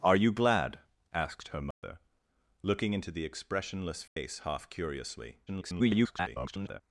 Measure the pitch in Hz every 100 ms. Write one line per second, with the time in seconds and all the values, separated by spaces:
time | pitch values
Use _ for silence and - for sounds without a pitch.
0 | 90 98 113 104 120 107 64 - _ _
1 | _ 85 78 - - 76 71 - - -
2 | _ _ _ _ _ _ 95 101 107 101
3 | 87 82 80 - - 98 - 95 90 78
4 | - - 65 - 80 71 - - 82 69
5 | - - 58 - - 95 - 90 120 107
6 | 117 - - 58 - 98 98 95 _